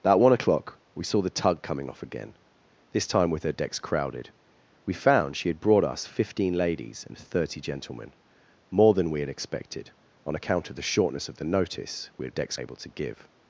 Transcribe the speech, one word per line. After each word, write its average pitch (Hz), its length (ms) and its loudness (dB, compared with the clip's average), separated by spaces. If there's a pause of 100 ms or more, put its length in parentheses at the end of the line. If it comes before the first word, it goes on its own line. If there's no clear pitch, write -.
About 95 160 6
one 127 140 8
o'clock - 460 0 (160)
we 87 80 -8
saw - 180 0
the 90 80 0
tug 87 320 2
coming 69 260 -4
off - 140 -12
again, 60 340 -12 (560)
this - 140 0
time 92 240 2
with 80 140 -2
her 80 80 0
decks 71 260 -4
crowded. 65 560 -4 (500)
We 95 100 -4
found 87 440 2
she - 120 -2
had 80 100 -4
brought 104 240 6
us 67 240 -4
fifteen 98 480 -2
ladies 85 520 -2
and - 80 -16
thirty - 460 -4
gentlemen 67 540 -10 (560)
more 104 240 8
than 85 160 0
we 76 80 -2
had 71 100 -2
expected, - 640 -10 (340)
on 73 80 -4
account 87 380 -2
of 71 40 -12
the - 60 -10
shortness 71 480 0
of - 80 -16
the - 80 -8
notice - 720 -2
we 64 80 -6
had 64 80 -10
decks - 280 -4
able 62 180 -10
to - 140 -16
give. - 420 -10 (200)